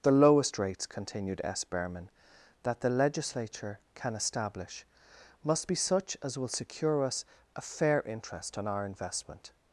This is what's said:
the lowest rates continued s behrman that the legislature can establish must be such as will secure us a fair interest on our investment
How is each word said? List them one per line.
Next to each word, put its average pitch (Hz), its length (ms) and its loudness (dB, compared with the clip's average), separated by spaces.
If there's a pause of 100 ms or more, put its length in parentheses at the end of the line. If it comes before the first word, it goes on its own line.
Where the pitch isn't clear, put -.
the 143 80 6
lowest 143 460 8
rates 95 300 -2
continued 98 560 -6
s 92 200 -4
behrman 90 460 -6 (540)
that 120 180 -2
the 127 80 2
legislature 123 880 -2 (140)
can 117 220 -4
establish 104 680 -6 (580)
must 156 260 0
be 185 80 0
such - 480 0
as 135 140 -6
will 127 120 -4
secure - 540 0
us 131 220 -2 (300)
a 135 60 -10
fair 151 420 2
interest - 540 -8
on 104 100 -4
our 101 180 -2
investment 98 680 -10 (200)